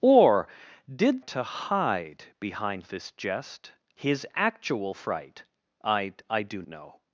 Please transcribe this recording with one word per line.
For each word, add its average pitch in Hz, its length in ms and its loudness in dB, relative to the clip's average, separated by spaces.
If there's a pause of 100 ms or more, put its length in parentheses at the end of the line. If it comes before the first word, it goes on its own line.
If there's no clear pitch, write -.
Or 185 460 8 (460)
did 247 300 0
to - 220 -8
hide 104 840 -2 (140)
behind 101 440 -6
this - 280 -12
jest - 600 -8 (220)
his 139 400 -4
actual 123 600 -4
fright 80 500 -8 (400)
I 101 300 0 (160)
I 110 120 0
do 101 240 -8
know. 76 320 -18 (140)